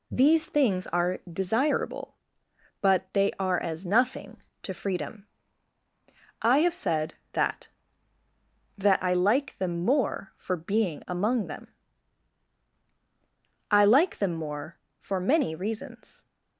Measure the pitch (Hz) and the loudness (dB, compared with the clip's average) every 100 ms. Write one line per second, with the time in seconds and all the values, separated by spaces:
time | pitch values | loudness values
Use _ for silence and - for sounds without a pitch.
0 | _ 190 277 320 - 294 247 185 190 175 | _ 2 4 4 2 2 2 0 -2 0
1 | 175 185 - 170 185 226 294 - - 57 | 0 -2 -6 -4 0 0 2 0 -2 -6
2 | - _ _ _ _ _ _ _ 196 190 | -10 _ _ _ _ _ _ _ 2 2
3 | - 196 196 - 190 185 170 160 196 220 | 0 0 0 0 -2 -2 -2 -6 0 0
4 | 254 - - - _ _ - 185 202 180 | 0 -6 -12 -18 _ _ -10 -6 -4 -4
5 | 143 - - _ _ _ _ _ _ _ | -4 -10 -20 _ _ _ _ _ _ _
6 | _ _ - _ 226 277 339 - 190 156 | _ _ -20 _ 0 2 2 0 0 0
7 | 160 - _ - 143 - - _ _ _ | -2 -8 _ -4 -2 -4 -20 _ _ _
8 | _ _ _ _ _ _ _ - 196 190 | _ _ _ _ _ _ _ -2 0 0
9 | 180 180 185 262 277 - 180 170 180 294 | 0 2 2 0 -2 -6 -4 -2 2 2
10 | 170 - 196 _ - 175 165 214 196 147 | 0 -4 -10 _ -4 -4 0 0 0 -4
11 | - 175 208 247 160 - - _ _ _ | -6 -2 0 0 -2 -8 -12 _ _ _
12 | _ _ _ _ _ _ _ _ _ _ | _ _ _ _ _ _ _ _ _ _
13 | _ _ _ _ _ _ _ 208 208 247 | _ _ _ _ _ _ _ 4 6 6
14 | 370 - 185 165 151 147 156 - _ _ | 4 -2 -4 -2 -4 -6 -8 -14 _ _
15 | - 185 185 320 185 160 196 220 - - | -6 -2 2 2 0 -2 -4 -4 -8 -12
16 | - - _ _ _ | -14 -14 _ _ _